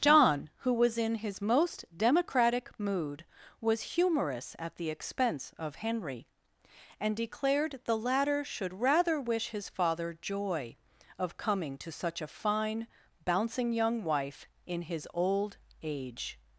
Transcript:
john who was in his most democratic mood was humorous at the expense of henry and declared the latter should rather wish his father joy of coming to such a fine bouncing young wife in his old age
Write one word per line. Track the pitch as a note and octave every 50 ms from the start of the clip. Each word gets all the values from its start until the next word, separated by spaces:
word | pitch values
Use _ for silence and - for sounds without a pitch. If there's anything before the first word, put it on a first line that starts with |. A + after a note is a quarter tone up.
john | - D4 D4+ D#4 C4 E3+ D3 C#3+ D3 - _ _
who | - B3+
was | B3 A3+ A#3+ A#3+ G3+
in | A#3 A3+ A3+ A3+
his | G#3 G#3 G#3+ F#3+ -
most | G3+ G#3+ A#3 C#4 E4+ - - - - _ E3+
democratic | E3 G#3 A#3 C#4 F4 E4+ - - C4 A#3 A#3 A#3 B3 - - - -
mood | G#3 G3+ G3 F3+ D#3 C#3+ C#3+ C#3+ - _ _ - - - - _
was | A3+ A3 A3+ A3
humorous | - - - - F4+ F#4 E4 C#4 F3+ D3 C3 A#2+ - - -
at | - D#3+ E3+ _
the | - E3+ D#3
expense | D#3 _ - - - - B3+ A#3+ B3 C3+ - - _
of | - E3 D3+ C#3+
henry | - - A3+ A3+ A3+ F#3+ D3 C3 A#2 - _ _ _ _ _ _ _ _ _ - - - - -
and | _ G3+ G#3+ G#3+
declared | G3 A#3 A3+ - - - C4+ C#4 C#4+ D4+ D#4 - A#3+ _
the | - A3+
latter | A3 G#3+ B3 C4 C4+ C#4 D4 C#4+ C#4+
should | C#4+ - - - F#3+ F3+
rather | F#3 F#3+ A#3 C4 C#4+ E4+ F4 F4 D#4+ D4
wish | B3 A#3+ A3+ A3+ - -
his | - G#3 G3
father | - _ - F3+ E3 E3 E3 E3+ E3+ E3 E3
joy | - - G3 G3+ G3+ G3+ F3 D3+ B2+ A#2 - _ _ _ _ _ - - -
of | - F#3 E3+ -
coming | - - A3 G3+ F#3+ E3+ C#3+ C3+ C#3+
to | - E3
such | D#3 - - E3+ - -
a | D#3+
fine | D3 - - - G#3 G#3 G#3+ A3 G#3+ A3 A3+ A3+ - _ - _ _ _ _ -
bouncing | - F3 F#3+ A3+ A3+ - - A#3+ A#3 A#3
young | A3+ A3+ A3+ A#3 A#3
wife | G3+ D#3+ D3+ C#3+ C#3 C#3 - - - _ _ _ _
in | - F3 E3+ F3
his | D3 F3 D#3 D3 - -
old | F3 F3+ F#3 G3 G3 G3+ G#3 - - _ _ - -
age | - D#3 D3 C#3 C3 B2+ A#2 - - - - - _ _ _